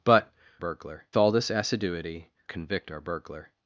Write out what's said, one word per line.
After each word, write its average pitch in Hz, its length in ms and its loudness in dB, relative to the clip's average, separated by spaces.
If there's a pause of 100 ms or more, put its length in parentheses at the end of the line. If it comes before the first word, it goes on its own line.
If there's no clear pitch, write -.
But, 113 280 6 (240)
burglar 80 600 -10
all 107 160 6
this 113 180 0
assiduity, 87 800 -4 (200)
convict 85 420 -8
our 78 100 -12
burglar. 78 500 -10 (140)